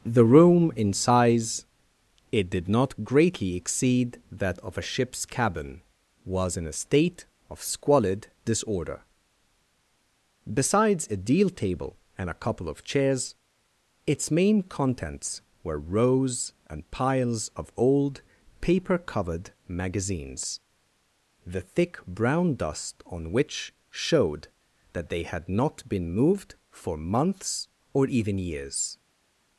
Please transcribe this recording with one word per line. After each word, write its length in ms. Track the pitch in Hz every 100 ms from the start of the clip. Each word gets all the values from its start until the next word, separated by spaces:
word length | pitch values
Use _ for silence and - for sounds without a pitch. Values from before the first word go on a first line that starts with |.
The 200 | 117 120
room 460 | 113 143 175 175 165
in 180 | - 104
size 720 | 95 - 123 120 117 113 - - _ _ _ _ _ _
it 180 | 117 90
did 180 | 92 87
not 360 | 113 131 -
greatly 520 | 107 131 180 180 95
exceed 640 | 90 - - 131 123 123 - _
that 260 | 101 95 90
of 160 | 98
a 60 | 95
ship's 460 | - - 127 - -
cabin 560 | - 113 85 71 65 _ _ _ _
was 320 | - 92 92 90
in 80 |
a 80 | 80
state 540 | - - 143 175 - - _ _
of 100 | -
squalid 680 | - - - 143 95 98 - _
disorder. 580 | - 110 - 98 71 69 _ _ _ _ _ _ _ _ _ _ _ _ _ _ -
Besides 560 | 107 131 202 220 185 -
a 60 | 101
deal 340 | 98 165 196
table 460 | - 101 82 69 - _ -
and 140 | 90
a 80 | -
couple 280 | - - 82
of 160 | -
chairs, 520 | - 139 135 135 - - _ _ _ _ _ _ -
its 260 | 147 -
main 300 | 156 196 214
contents 800 | 180 - 135 120 80 71 - - _ _
were 140 | 87 76
rows 760 | 76 101 123 131 131 123 - _ _
and 200 | 78 -
piles 600 | - 131 135 123 113 -
of 160 | - 90 -
old 460 | 123 139 143 135 _ _ - _
paper 360 | - 180 185 180
covered 520 | - 110 85 85 98 _ -
magazines, 960 | 87 92 98 95 87 69 65 - - _ _ _ _ _ _ _ _ 87
the 160 | 92
thick 360 | - - 175 - -
brown 480 | 90 117 160 180
dust 500 | 123 80 - - - -
on 280 | 87 82
which 400 | 107 147 - - _ _
showed 580 | - - 160 90 78 - _ _ _ _
that 160 | 90 82
they 140 | 87
had 260 | 80 87 85
not 360 | 95 147 - -
been 200 | 98 85
moved 440 | 92 147 196 - - _
for 260 | - - 78
months 720 | 82 113 170 190 - - - _ _
or 140 | 139 135
even 320 | 120 107 98
years. 580 | 90 73 69 - - - _ _ _ _ _